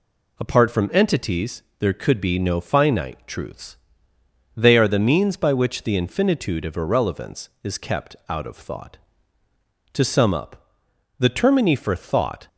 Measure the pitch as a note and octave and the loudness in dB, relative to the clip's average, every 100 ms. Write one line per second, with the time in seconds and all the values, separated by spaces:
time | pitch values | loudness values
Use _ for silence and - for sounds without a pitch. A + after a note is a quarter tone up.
0 | _ _ _ _ - B2+ A#2 - G2+ F3+ | _ _ _ _ 0 4 4 2 0 2
1 | G#3+ D3 - F2 A2+ - _ _ G2+ F#2 | 2 0 -2 -4 -4 -8 _ _ -2 0
2 | - A2+ F#2 F2+ F2+ F2 - - D#3 G#2+ | 0 0 0 0 0 -2 0 2 2 0
3 | C2+ - - - D2 - - - _ _ | -4 -12 -14 -10 -10 -14 -20 -20 _ _
4 | _ _ _ _ _ - A#2 A#2 G#2+ G2+ | _ _ _ _ _ 2 6 6 4 2
5 | G#2+ D#3+ G3+ F3+ D#3 C3+ B2 - - G2 | 2 2 0 0 0 0 -2 -4 -4 -2
6 | F2 - G3 D#3+ - E2 D#2+ E2 D#2+ A#2+ | -2 -2 -2 -2 -2 -4 -4 -6 -2 0
7 | G#2+ D#2+ A1 - - _ G#2 - - E2+ | 0 -4 -12 -14 -20 _ -10 -10 -6 -6
8 | - - - D#2+ A#1+ - - - - - | -6 -20 -10 -8 -8 -14 -12 -12 -12 -20
9 | _ _ _ _ _ _ _ _ _ - | _ _ _ _ _ _ _ _ _ -4
10 | C3 - A2+ E2 A1 - _ _ _ _ | 0 2 2 0 -6 -20 _ _ _ _
11 | _ _ B2 - B3+ C4+ G#3 C3+ - F2+ | _ _ -2 2 2 4 2 0 -2 -6
12 | - B2+ D2 - - | -2 -2 -2 -8 -18